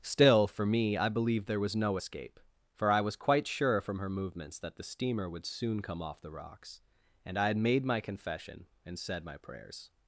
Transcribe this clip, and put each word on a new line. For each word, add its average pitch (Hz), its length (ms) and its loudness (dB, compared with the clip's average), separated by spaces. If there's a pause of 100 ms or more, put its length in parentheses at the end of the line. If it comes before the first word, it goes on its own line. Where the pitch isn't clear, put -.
Still, 117 460 8
for - 180 -4
me 107 320 2
I 101 120 2
believed 113 380 0
there 107 120 -2
was 101 160 -2
no 107 220 2
escape, 69 440 -8 (360)
for 104 160 2
I 104 100 6
was 104 160 -2
quite 143 300 2
sure 120 340 2
from 98 180 -6
her 95 100 -4
movements 90 500 -6
that - 180 -10
the 90 60 -12
steamer 117 460 -4
would 85 160 -8
soon 110 360 -4
come 85 200 -6
off 78 200 -8
the 78 100 -12
rocks, 78 500 -16 (440)
and 92 120 -6
I 101 120 4
had 107 80 2
made 120 280 2
my 120 160 0
confession 90 640 -8 (180)
and 87 140 -10
said 85 260 -8
my 73 120 -12
prayers. - 540 -16 (160)